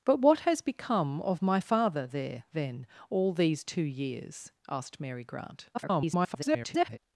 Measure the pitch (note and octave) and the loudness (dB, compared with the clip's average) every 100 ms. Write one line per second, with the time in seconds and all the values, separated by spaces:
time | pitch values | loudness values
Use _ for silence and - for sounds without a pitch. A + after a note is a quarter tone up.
0 | - C4+ C4+ D#4 - E4 - - - A3 | 4 6 6 6 4 0 -2 -6 -2 0
1 | C#3+ D3 - F3+ F#3+ F#3+ - A3+ A3+ D3+ | 0 -2 -2 0 2 2 2 2 2 0
2 | B2+ C#3 C3 B2 - D#3 C#3 B2 B2+ - | -4 -4 -4 -8 -6 -4 -4 -6 -12 -18
3 | - F#3+ F#3+ F3 E3 D3+ - - D3+ C3 | -4 0 2 4 2 2 -4 -4 -2 -2
4 | C3+ A#2+ - - - _ - C3+ B2+ - | -4 -6 -10 -14 -18 _ -8 -8 -8 -10
5 | C3+ B2 A#2+ C3 - - - - - F3 | -10 -10 -10 -12 -12 -14 -10 -8 0 0
6 | D#3 F3 F3+ - A#3+ D#4 - E4 F4 - | 2 0 0 -2 0 0 0 -2 -2 -4
7 | _ | _